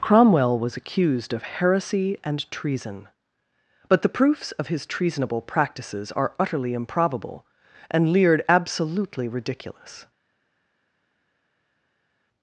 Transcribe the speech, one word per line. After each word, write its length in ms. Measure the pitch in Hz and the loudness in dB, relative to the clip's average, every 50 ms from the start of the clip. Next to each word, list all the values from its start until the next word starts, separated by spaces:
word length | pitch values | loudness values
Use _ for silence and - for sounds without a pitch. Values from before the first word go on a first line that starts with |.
Cromwell 560 | - - 208 220 247 226 185 147 127 120 123 | 4 6 6 8 8 8 6 6 4 2 2
was 180 | 117 117 120 - | 0 -2 -4 -4
accused 560 | - _ - - 190 180 160 131 123 113 - | -8 _ -4 -2 0 2 2 2 0 -2 -4
of 120 | 123 117 - | -6 -6 -6
heresy 720 | - - - 180 180 190 196 - - - 196 190 190 196 - - | -10 -6 0 2 2 2 2 0 -2 -2 -2 -2 -2 -4 -4 -6
and 260 | 151 147 143 - _ | -6 -4 -4 -6 _
treason: 580 | - - - 151 135 123 - 110 98 98 101 - _ _ _ _ _ _ _ _ _ _ _ _ _ _ _ _ | -12 -6 -4 -4 -4 -4 -6 -8 -12 -12 -16 -20 _ _ _ _ _ _ _ _ _ _ _ _ _ _ _ _
but 120 | 190 - | 4 4
the 60 | - | 4
proofs 460 | 214 - - 262 285 302 - - - - | -2 0 2 2 2 2 0 -6 -12 -8
of 160 | - 147 - | -8 -6 -4
his 160 | - 143 - | -4 -6 -6
treasonable 560 | - - - 180 175 - 143 131 110 120 117 | -8 -6 -2 -2 -2 0 -2 -2 -2 -2 -6
practices 720 | - - - 165 147 - - - 123 - - 101 104 - - | -6 -2 0 0 0 0 -2 -12 -12 -8 -8 -8 -8 -6 -4
are 220 | - 135 - - - | -2 -2 -2 -2 -2
utterly 340 | - - - 143 123 123 120 | -2 -2 -2 -4 -4 -4 -4
improbable, 720 | 120 120 - - 170 170 165 139 110 - - 92 - _ _ _ _ _ _ _ - - _ | -4 -6 -4 -2 0 0 0 -2 -6 -8 -10 -14 -16 _ _ _ _ _ _ _ -20 -10 _
and 220 | - 165 165 156 170 | 2 2 4 4 4
leard 320 | 196 190 170 160 147 - | 4 6 6 4 4 4
absolutely 800 | - 175 180 170 - - - 165 156 170 202 202 - - - 123 | 4 2 2 2 -2 -4 -4 -4 -4 -2 -4 -6 -4 -6 -6 -6
ridiculous. 800 | 117 117 123 110 - 123 _ - 98 - _ - - - - - _ _ _ _ _ _ _ _ _ _ _ _ _ _ _ _ _ _ _ _ _ _ _ _ _ _ _ _ _ _ _ _ _ _ _ _ _ _ _ _ _ _ _ _ _ _ _ | -4 -6 -6 -6 -6 -8 _ -12 -16 -16 _ -20 -20 -20 -20 -20 _ _ _ _ _ _ _ _ _ _ _ _ _ _ _ _ _ _ _ _ _ _ _ _ _ _ _ _ _ _ _ _ _ _ _ _ _ _ _ _ _ _ _ _ _ _ _